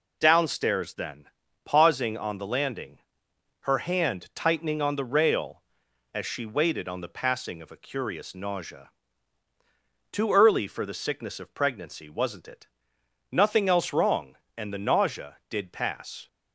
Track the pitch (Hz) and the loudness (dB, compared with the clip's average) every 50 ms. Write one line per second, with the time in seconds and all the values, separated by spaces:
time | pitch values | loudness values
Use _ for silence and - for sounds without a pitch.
0 | _ _ _ _ 156 156 165 170 170 - - - - 113 101 95 87 - - - | _ _ _ _ 6 6 8 6 4 2 -2 -2 0 0 0 0 -2 -4 -8 -8
1 | 90 78 71 71 76 - _ _ _ _ _ _ _ - - 156 160 165 143 127 | -8 -8 -10 -14 -20 -20 _ _ _ _ _ _ _ 2 4 6 6 6 4 2
2 | 127 110 107 - 98 107 104 95 98 98 120 135 147 135 113 90 73 69 71 _ | -2 -4 -4 -4 -4 -4 -4 -4 -4 -4 -2 -2 -2 -2 -4 -8 -12 -14 -16 _
3 | _ _ _ _ _ _ _ _ _ _ _ _ - - 135 120 - 170 180 185 | _ _ _ _ _ _ _ _ _ _ _ _ 0 0 0 0 0 -2 0 2
4 | 170 135 101 90 - - _ - - 165 170 160 165 160 151 151 147 143 147 139 | 2 0 0 -4 -8 -14 _ 0 0 0 0 2 -2 -4 -2 0 -2 -2 -2 -2
5 | 135 120 127 151 160 156 123 90 76 67 69 _ _ _ _ _ _ _ _ _ | -4 0 2 2 4 4 2 0 -2 -6 -12 _ _ _ _ _ _ _ _ _
6 | _ _ - 107 101 - - - 117 107 110 139 160 170 147 107 90 92 90 92 | _ _ -8 -8 -6 -6 -6 -8 -8 -4 -2 0 0 0 0 -2 -6 -6 -6 -6
7 | 87 85 _ - - 127 127 - - - 90 82 82 - 82 _ - - - 135 | -8 -10 _ -4 -2 -2 -2 -2 -6 -10 -10 -10 -12 -16 -16 _ -16 -8 -6 -4
8 | 131 110 90 78 73 - - 92 98 101 101 95 85 - - 67 69 - _ _ | -4 -4 -6 -8 -10 -12 -10 -8 -6 -4 -4 -6 -8 -10 -14 -18 -20 -20 _ _
9 | _ _ _ _ _ _ _ _ _ _ _ _ _ _ _ _ _ _ _ _ | _ _ _ _ _ _ _ _ _ _ _ _ _ _ _ _ _ _ _ _
10 | _ _ - - 220 214 185 196 214 220 190 135 104 92 - - 107 98 90 - | _ _ -2 -2 0 4 6 8 8 8 6 4 -2 -4 -4 -6 -4 -4 -6 -6
11 | - 143 143 _ 117 101 - - 92 _ _ - 143 143 127 104 87 78 - - | -4 -4 -4 _ -6 -10 -8 -10 -14 _ _ 0 0 0 0 -4 -12 -12 -12 -16
12 | 82 76 76 101 127 120 107 90 - - - _ - _ _ _ _ _ _ _ | -16 -12 -4 -2 -2 -2 -4 -10 -16 -18 -20 _ -20 _ _ _ _ _ _ _
13 | _ _ _ _ _ _ - 147 202 208 - 220 202 190 180 175 - - - 151 | _ _ _ _ _ _ 4 4 4 4 4 2 4 4 4 4 2 2 0 2
14 | 185 214 147 87 71 67 73 _ _ _ _ - 107 104 101 98 98 120 147 190 | 4 4 2 0 -2 -8 -20 _ _ _ _ -8 -8 -6 -6 -4 0 2 2 2
15 | 202 165 - - 73 71 - _ _ _ - 107 98 90 - - 127 107 73 - | 2 0 -2 -8 -12 -12 -16 _ _ _ -4 -4 -4 -6 -8 -4 -4 -4 -4 -6
16 | - - - - - _ _ _ _ _ | -12 -14 -14 -14 -16 _ _ _ _ _